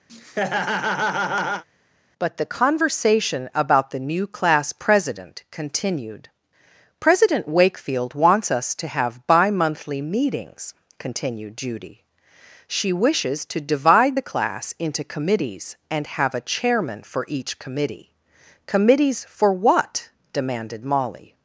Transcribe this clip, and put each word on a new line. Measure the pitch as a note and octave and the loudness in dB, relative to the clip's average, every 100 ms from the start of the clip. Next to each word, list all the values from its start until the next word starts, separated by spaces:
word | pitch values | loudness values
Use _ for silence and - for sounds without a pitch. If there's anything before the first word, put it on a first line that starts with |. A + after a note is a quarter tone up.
| _ - - - G3 G#3 F#3+ G3 G3+ G#3+ G#3 F#3+ - G3 E3+ G3 - _ _ _ _ _ | _ -20 -10 -4 -2 -2 -2 -2 -2 -2 -2 -2 -2 -2 -4 -6 -10 _ _ _ _ _
But | E3+ - | -4 -2
the | |
conversation | D3+ - C4 D#4 D#4+ - A3 A3 - C#3 B2+ | -6 2 2 2 0 2 2 2 2 -4 -4
about | D3+ C#3+ C#3 C3+ | -4 4 4 4
the | C3+ | -8
new | C3+ E3+ | -4 -4
class | G3 - F3 D3+ C#3+ | -4 -2 2 2 2
president | - - G#3 D3+ G2+ F2+ - _ | -6 2 2 2 -10 -12 -18 _
continued. | - D3 - G3+ E3 A2 G#2+ - _ _ _ _ _ _ _ | -10 -6 -4 -4 -4 -8 -14 -20 _ _ _ _ _ _ _
"President | D#4 F4+ A4+ C4+ | 2 4 4 2
Wakefield | - D#3+ F#3 - - C3 B2 | 0 4 4 2 -6 -4 -4
wants | C#3+ E3 G#3 - | 2 4 4 2
us | B2 - | -2 -2
to | - D#3+ | -8 -6
have | C#3 B2 A#2+ - | -2 -2 -4 4
bi | E3 G3 | 4 4
monthly | G3 D#3+ D3+ - C#3 | 2 0 -2 -6 -6
meetings," | D3 G#3 C#4+ D3 E2 - - _ _ _ | -2 -2 0 -2 -8 -14 -18 _ _ _
continued | C3 A#2 C#3 A2+ G#2+ A2+ | -8 -4 -6 -6 -10 -8
Judy. | C3 A2 F2+ - _ _ _ _ - - _ | -8 -6 -10 -18 _ _ _ _ -20 -20 _
"She | - G3+ | -4 -2
wishes | F3 B3 D#4 C3 D3+ - | 2 2 2 -4 -6 -6
to | E3 | -8
divide | C#3+ D3 D3+ F#3+ C4+ | -2 2 6 6 6
the | C4 - | 0 -4
class | C3 A2 G2 - - | -4 -2 -4 -12 -6
into | E3 D3 | -6 -4
committees | C#3+ D#3 D#3 G#3 C3+ F#2+ - - _ | -8 -4 0 0 -2 -8 -16 -18 _
and | D#3 | -6
have | D3 - C3+ | -4 -2 -2
a | B2 - | -2 -6
chairman | - A#3+ A#3+ D3 G#2+ | -2 0 0 -2 -8
for | - C#3 - | -6 -6 -4
each | C#3+ B2 - | -6 -6 -10
committee" | - C3 C#3+ G2 - _ _ _ _ _ - | -8 -4 -4 -6 -18 _ _ _ _ _ -2
"Committees | G3 G#3 C4+ C#4+ B3 - | 4 6 6 4 0 -10
for | - G#3 | 2 2
what?" | F#3 A3 D#4+ - - - _ _ | 4 4 4 0 -10 -12 _ _
demanded | D3 C3 A#2+ A2 A2 | -4 -4 -4 -6 -10
Molly. | C3 C#3 B2 - - _ | -2 0 0 -6 -20 _